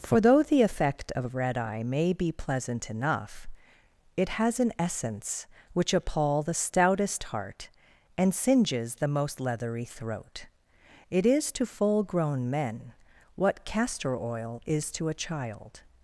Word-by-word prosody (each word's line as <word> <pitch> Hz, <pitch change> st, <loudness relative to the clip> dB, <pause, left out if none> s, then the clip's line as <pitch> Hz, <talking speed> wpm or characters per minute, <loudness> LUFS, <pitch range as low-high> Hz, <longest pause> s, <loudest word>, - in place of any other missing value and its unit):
For -, -, +4 dB
though 250 Hz, +7 st, +8 dB
the 295 Hz, -3 st, +5 dB
effect 155 Hz, -10 st, +1 dB
of 125 Hz, -1 st, -5 dB
red 130 Hz, -1 st, -1 dB
eye 110 Hz, -2 st, -4 dB
may 145 Hz, +9 st, +1 dB
be 175 Hz, -2 st, -1 dB
pleasant 125 Hz, -6 st, -4 dB
enough, 110 Hz, +1 st, -3 dB, 0.7 s
it 185 Hz, 0 st, +2 dB
has 230 Hz, +2 st, +1 dB
an 235 Hz, -3 st, +3 dB
essence 125 Hz, -11 st, -3 dB, 0.3 s
which 175 Hz, +2 st, +2 dB
appall 150 Hz, -4 st, +1 dB
the 170 Hz, +2 st, -2 dB
stoutest 190 Hz, +4 st, +3 dB
heart -, -, -8 dB, 0.5 s
and 185 Hz, 0 st, +4 dB
singes 140 Hz, -, +3 dB
the 150 Hz, +5 st, -1 dB
most 145 Hz, -1 st, -2 dB
leathery 120 Hz, -2 st, -4 dB
throat; 110 Hz, -4 st, -10 dB, 0.6 s
it 185 Hz, +4 st, +2 dB
is 300 Hz, +5 st, +4 dB
to 250 Hz, -, -1 dB
full 210 Hz, 0 st, +2 dB
grown 150 Hz, -10 st, -1 dB
men 125 Hz, -4 st, -4 dB, 0.4 s
what 195 Hz, +2 st, +1 dB
castor 215 Hz, -, -1 dB
oil 115 Hz, 0 st, -7 dB
is 155 Hz, -1 st, -1 dB
to 160 Hz, -2 st, -3 dB
a -, -, -2 dB
child. 140 Hz, -9 st, -8 dB
155 Hz, 145 wpm, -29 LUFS, 125-195 Hz, 0.7 s, though